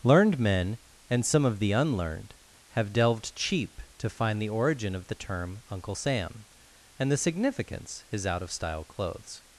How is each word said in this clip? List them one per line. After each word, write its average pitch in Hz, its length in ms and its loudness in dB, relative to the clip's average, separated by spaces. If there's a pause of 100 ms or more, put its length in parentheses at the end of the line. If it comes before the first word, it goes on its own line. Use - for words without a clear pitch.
Learned 165 360 8
men 101 380 2 (320)
and 120 160 2
some 151 200 4
of 110 140 2
the 101 120 2
unlearned 101 640 -2 (360)
have 107 240 -2
delved 117 420 2
cheap - 460 -4 (180)
to 113 100 -4
find 107 320 -2
the 107 80 -2
origin 113 460 0
of 92 120 -8
the - 80 -4
term 92 540 -6
Uncle 98 260 -6
Sam, 110 520 -4 (520)
and 135 140 0
the 143 60 2
significance - 920 -4
his 101 160 -4
out 90 160 0
of 87 100 -8
style 80 340 -4
clothes. - 580 -8 (160)